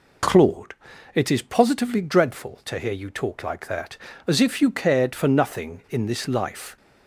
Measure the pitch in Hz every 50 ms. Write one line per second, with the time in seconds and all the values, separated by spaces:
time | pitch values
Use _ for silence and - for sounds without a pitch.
0 | _ _ _ _ - - - 185 147 92 - - - - - _ - - - -
1 | - - _ 160 135 - 147 120 - _ - - 247 233 277 - 247 240 240 208
2 | 180 151 - 180 165 127 - - - - - - _ - - 92 - 117 101 95
3 | 98 98 - - - 101 - - - 85 87 85 - - 98 82 78 - - -
4 | - - - - - - 151 160 262 254 - - 294 254 - - - 175 139 127
5 | 127 127 - - - 139 135 143 135 - - - 80 78 85 90 _ _ - 123
6 | 107 107 117 - - 135 123 117 95 - - - - - - _ _ _ _ _
7 | _